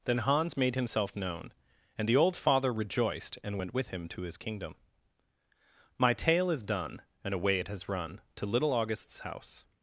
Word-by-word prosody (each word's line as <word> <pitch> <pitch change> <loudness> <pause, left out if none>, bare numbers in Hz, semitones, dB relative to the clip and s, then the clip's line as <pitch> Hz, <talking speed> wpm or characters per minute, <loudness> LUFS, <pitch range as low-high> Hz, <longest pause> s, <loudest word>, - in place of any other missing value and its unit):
Then 120 -1 +2
Hans 145 +7 +2
made 130 -2 +3
himself 115 -5 0
known, 90 -4 -5 0.4
and 110 0 -1
the 120 - +6
old 175 +6 +6
father 135 -5 +4
rejoiced 110 -2 -1
and 100 -1 -4
went 95 +3 -5
with 130 -2 -1
him 85 -2 -6
to - - -7
his 85 -2 -6
kingdom. 110 -3 -7 1.2
My 125 -1 +6
tale 175 +5 +4
is 145 -10 0
done, 100 -7 -3 0.2
And 100 - -3
away 95 +1 +3
it 90 - -3
has 100 -1 -8
run 90 -4 -4 0.2
To - - -4
little 125 +8 +2
August's 110 -3 -1
house. - - -9
110 Hz, 185 wpm, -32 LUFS, 100-130 Hz, 1.2 s, the